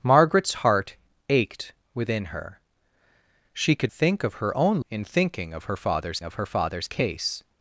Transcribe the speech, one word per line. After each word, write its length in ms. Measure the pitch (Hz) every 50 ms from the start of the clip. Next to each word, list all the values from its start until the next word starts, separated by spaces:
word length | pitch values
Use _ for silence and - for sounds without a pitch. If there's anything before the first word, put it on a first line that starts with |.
| -
Margaret's 520 | 123 131 147 165 156 - 190 - - -
heart 400 | - - 120 104 98 95 - - _ _ _ _ _ _ -
ached 440 | 139 135 107 - - - - - _ _ _ _ _
within 320 | 123 117 107 113 107 98
her. 340 | 85 80 80 - - 95 _ _ _ _ _ _ _ _ _ _ _ _ _ _ _ _ _ _ _ _
She 220 | - - - 151
could 160 | - - 117
think 320 | - - 151 170 196 196 -
of 120 | 113 -
her 200 | - 110 104 -
own 240 | 131 156 196 220 170 123 _
in 160 | 113 107 104
thinking 480 | - - 175 185 175 - - 87 82 80
of 120 | 82 -
her 120 | - 101
father's 420 | - - 101 85 78 78 85 82 - 85
of 120 | 82 -
her 120 | - 104
father's 400 | - - 101 82 80 85 87 -
case. 560 | - - - 135 101 80 85 - - - - _ _ _ _